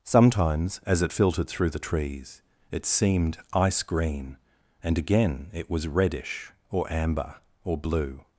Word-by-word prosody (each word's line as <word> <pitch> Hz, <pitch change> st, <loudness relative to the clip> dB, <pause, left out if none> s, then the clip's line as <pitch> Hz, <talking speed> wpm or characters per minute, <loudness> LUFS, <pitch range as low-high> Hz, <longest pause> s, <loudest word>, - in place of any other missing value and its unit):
Sometimes 95 Hz, -8 st, +5 dB
as 95 Hz, -4 st, +3 dB
it 90 Hz, -, 0 dB
filtered 95 Hz, -6 st, +2 dB
through -, -, 0 dB
the -, -, -6 dB
trees 70 Hz, -4 st, -5 dB, 0.3 s
it -, -, -6 dB
seemed, 90 Hz, -5 st, +3 dB, 0.2 s
ice 95 Hz, 0 st, +3 dB
green, 75 Hz, -6 st, -3 dB, 0.5 s
and 85 Hz, 0 st, 0 dB
again 85 Hz, -5 st, +1 dB
it 85 Hz, 0 st, -8 dB
was 80 Hz, -1 st, -2 dB
reddish 90 Hz, +4 st, -1 dB, 0.2 s
or -, -, -2 dB
amber, 80 Hz, -2 st, -2 dB, 0.3 s
or 85 Hz, -, -2 dB
blue. 75 Hz, -3 st, -3 dB
80 Hz, 145 wpm, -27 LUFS, 75-95 Hz, 0.5 s, Sometimes